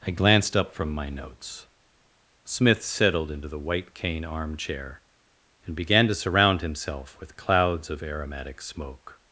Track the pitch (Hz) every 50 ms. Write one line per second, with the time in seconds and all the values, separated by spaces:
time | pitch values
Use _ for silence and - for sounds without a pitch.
0 | - - 87 90 95 104 107 104 98 - - 101 90 - - - 80 76 76 73
1 | 71 69 69 69 - - - _ - - - - - _ _ _ _ _ _ _
2 | _ _ _ _ _ _ _ _ _ - - - 123 120 110 - - - - -
3 | 110 98 82 85 80 76 76 73 73 76 76 76 71 80 87 90 90 - _ -
4 | - 90 80 80 80 80 78 80 80 78 78 76 - - 76 69 69 67 67 -
5 | _ _ _ _ _ _ _ _ _ _ _ _ _ - 82 82 85 80 104 110
6 | 117 107 104 - - 92 85 98 101 98 95 85 87 82 76 - - - 73 69
7 | 69 - - - 78 - - - - - 95 90 90 90 87 80 80 - 80 76
8 | 78 76 76 76 73 69 69 69 67 67 67 - - - - 85 73 67 67 -
9 | _ - - _ _ _